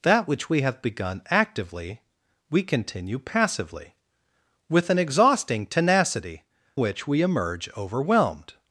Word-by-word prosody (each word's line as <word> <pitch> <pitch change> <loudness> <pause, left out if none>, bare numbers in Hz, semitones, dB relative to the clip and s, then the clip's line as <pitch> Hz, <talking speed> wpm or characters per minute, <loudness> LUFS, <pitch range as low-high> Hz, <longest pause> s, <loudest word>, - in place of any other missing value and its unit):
That 220 +1 +5
which 145 - -3
we 160 -3 +2
have 130 -1 -2
begun 95 -5 -5
actively 105 - -1 0.5
we 175 +6 +2
continue 105 - -4
passively, 135 - -2 0.7
with 175 +2 +3
an 185 -1 +3
exhausting 145 - +3
tenacity 165 - +1 0.3
which 110 -1 -3
we 145 +2 +1
emerge 90 - -2
overwhelmed. 130 - 0
135 Hz, 115 wpm, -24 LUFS, -, 0.7 s, That